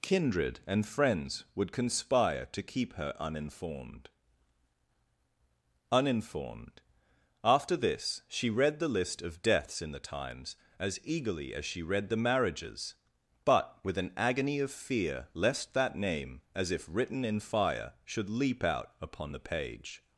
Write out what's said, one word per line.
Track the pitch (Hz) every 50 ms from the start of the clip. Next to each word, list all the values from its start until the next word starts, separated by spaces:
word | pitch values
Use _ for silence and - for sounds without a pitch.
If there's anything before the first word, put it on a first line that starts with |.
Kindred | - - 196 190 165 131 98 87 71 64 64 - -
and | - 98 107 104
friends | - - - 143 131 107 82 69 67 - - - _ _
would | - 101 87
conspire | - - 120 120 - - - _ 131 123 110 87 73 64 64
to | - - 101 -
keep | - - 131 120 - -
her | - 76 71 - -
uninformed | - 78 78 78 76 73 - - 92 85 73 67 64 62 - - - - _ _ _ _ _ _ _ _ _ _ _ _ _ _ _ _ _ _ _ _ _ _ _ _ _ _ _ _ _ _ _ _ _ _ _ _ -
uninformed. | 127 139 143 123 110 - - - 80 67 60 57 55 57 - _ - _ _ _ _ _ _ _ _ _ _ _ _ -
After | 113 127 143 - - 180
this | 151 117 92 67 - - - - - _ _
she | - - - 120
read | 104 117 135 151 151 147
the | 170
list | 156 117 95 90 - - -
of | 85 87 82 85
deaths | - 113 104 80 - - - -
in | 85 78
the | 71 69
Times | - - 73 71 67 62 62 65 65 - - _ _ _ _ -
as | 92 98 92 - -
eagerly | - 160 165 131 110 87 78 71 64 52
as | 71 -
she | - - 90 82
read | 80 98 101 104
the | 98 113
marriages, | 110 113 120 127 131 123 92 - - - - 107 - - - - _ _ _ _ _ _ _ _ _ _
but | - 131 92 - - - - -
with | 95 87
an | 95 90 92 -
agony | - 110 123 127 135 135 143 147 143
of | 139 135
fear | - - - - 135 113 90 76 67 64 64 - _
lest | 80 90 120 131 - - - -
that | 131 131 - -
name, | 80 101 95 82 73 67 64 64 69 _ _ _
as | 95 95 85
if | 90 - -
written | - 80 107 127 - - 131 127
in | 110 107 107
fire, | - - - 107 98 82 69 57 53 62 - _ _
should | - - 113 104 92
leap | 107 120 143 135 123 - -
out | 85 76 60 - - _ _
upon | - 78 - - 80 73
the | 69 -
page. | _ - 82 80 69 62 57 57 - - - - _ _ _